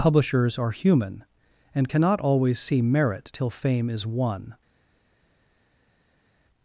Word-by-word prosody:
Publishers 130 -7 +3
are 120 -2 -2
human, 125 - +1 0.5
and 135 -2 +1
cannot 165 +9 +2
always 130 -3 +2
see 135 -4 +1
merit 125 -3 0
till 130 -4 -4
fame 120 +1 -2
is 110 -2 -5
won. 115 -3 -4
125 Hz, 110 wpm, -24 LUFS, 115-145 Hz, 0.5 s, Publishers